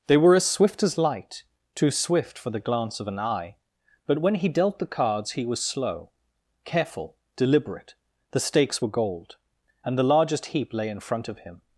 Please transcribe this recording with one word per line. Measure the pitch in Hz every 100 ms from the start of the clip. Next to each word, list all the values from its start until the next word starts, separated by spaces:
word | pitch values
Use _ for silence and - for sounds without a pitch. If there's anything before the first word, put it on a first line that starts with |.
| -
They | 147
were | 170
as | 185
swift | - - 202 -
as | 196 -
light, | 156 110 - - _ _ _
too | - 147
swift | - - 170 - -
for | 123
the | 107
glance | 107 120 113 -
of | 104
an | 98
eye. | 110 104 87 - _ _ _ _ -
But | 147
when | 175
he | 208 185
dealt | 156 196 -
the | 180
cards | - 120 107 107
he | -
was | 120 117
slow, | - - 123 82 - _ _ _ _ _
careful, | - 170 151 - 76 _ _
deliberate. | - 131 147 123 92 - - _ _ _
The | 135
stakes | - 160 135 -
were | 113
gold, | 120 107 87 85 - _ _ _ _
and | - 131
the |
largest | 131 151 160 151 -
heap | 156 113
lay | 110 110
in | 101
front | - 117 113
of | 104
him. | 87 87 _